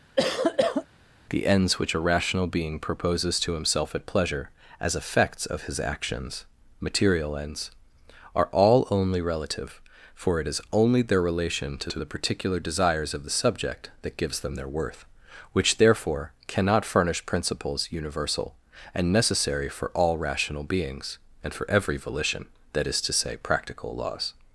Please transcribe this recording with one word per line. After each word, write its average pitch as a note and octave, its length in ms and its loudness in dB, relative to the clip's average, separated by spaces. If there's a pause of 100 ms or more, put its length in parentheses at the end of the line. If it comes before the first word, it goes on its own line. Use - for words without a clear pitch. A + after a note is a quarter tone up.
(1300)
The - 160 -2
ends F#2+ 340 4
which - 140 -2
a E2+ 60 0
rational F2 480 2
being D#2+ 320 -2
proposes F2 640 -2
to F2 120 -2
himself D#2 420 -2
at - 120 -6
pleasure D#2 420 -2 (320)
as F#2 140 -2
effects - 500 0
of - 200 -6
his C#2+ 140 -6
actions - 680 -6 (360)
(material D2+ 560 2
ends) D2 340 -8 (640)
are - 160 2
all A2 380 6
only F#2+ 320 2
relative, D#2+ 580 -4 (360)
for E2+ 260 0
it D2 60 -4
is D2 140 -4 (120)
only A#2+ 300 6
their G2 180 4
relation E2+ 580 -2
to - 120 -6
to E2+ 120 -6
the D#2 80 -6
particular F#2 520 -2
desires D#2+ 540 0
of C#2+ 100 -8
the C#2+ 60 -12
subject - 600 -2 (100)
that - 160 -8
gives D2+ 220 -4
them C#2 180 -6
their C2+ 120 -8
worth, C#2+ 360 -4 (480)
which - 240 2
therefore E2 560 4 (160)
cannot G2+ 380 2
furnish F2 400 2
principles - 680 -2
universal D2+ 640 -4 (380)
and F2 180 2
necessary D2 560 2
for - 220 -6
all E2+ 260 2
rational D2 480 -4
beings C#2+ 540 -4 (260)
and D2 100 -4
for - 160 -8
every F#2+ 280 2
volition, - 480 -4 (260)
that C#2+ 160 0
is - 140 -2
to - 100 -4
say - 300 -2
practical - 520 -4
laws. - 420 -6 (180)